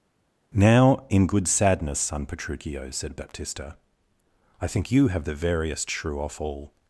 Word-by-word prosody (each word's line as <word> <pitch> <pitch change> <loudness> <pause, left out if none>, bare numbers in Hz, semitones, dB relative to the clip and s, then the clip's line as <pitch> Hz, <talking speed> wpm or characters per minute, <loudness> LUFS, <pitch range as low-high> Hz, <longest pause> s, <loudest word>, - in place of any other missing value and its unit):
"Now, 130 +6 +6
in 95 -3 +4
good 100 -1 0
sadness, 85 -7 +2
son 75 -1 -2
Petruchio," 65 -1 -9
said - - -6
Baptista, - - -11 0.8
"I - - -3
think - - -4
you 135 +2 +5
have 90 -5 -4
the 75 - -6
veriest 80 -1 -3
shrew 75 -3 -5
off 75 0 -8
all." 75 -1 -9
80 Hz, 150 wpm, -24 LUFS, 75-100 Hz, 0.8 s, Now